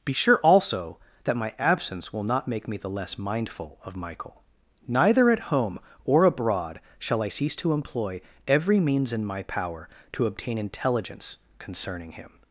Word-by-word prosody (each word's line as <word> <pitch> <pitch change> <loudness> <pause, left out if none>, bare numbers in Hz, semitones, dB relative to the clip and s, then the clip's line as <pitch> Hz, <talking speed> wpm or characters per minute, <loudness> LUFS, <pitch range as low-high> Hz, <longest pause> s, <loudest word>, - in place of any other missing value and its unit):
Be 135 - -2
sure 245 - +6
also, 155 - +4 0.3
that - - 0
my 110 -2 -4
absence 90 -2 0
will 105 0 -5
not 125 +6 -1
make 110 -3 -5
me 105 - -5
the 100 - -9
less 95 -1 -5
mindful 100 -7 -6
of 95 - -13
Michael. 85 -3 -11 0.5
Neither 215 - +5
at 225 -5 +1
home 120 -10 0 0.2
or 150 +6 +5
abroad 110 - +1 0.2
shall 115 -2 -2
I 105 - -2
cease 145 +8 -1
to 165 -3 0
employ 115 -10 -4 0.3
every 160 +10 +4
means 135 -7 +1
in 110 -2 -2
my 95 -1 -6
power 85 -3 -6 0.2
to - - 0
obtain 115 -2 -5
intelligence 110 +1 -3 0.2
concerning 85 -4 -2
him." - - -18
115 Hz, 170 wpm, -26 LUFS, 95-140 Hz, 0.5 s, sure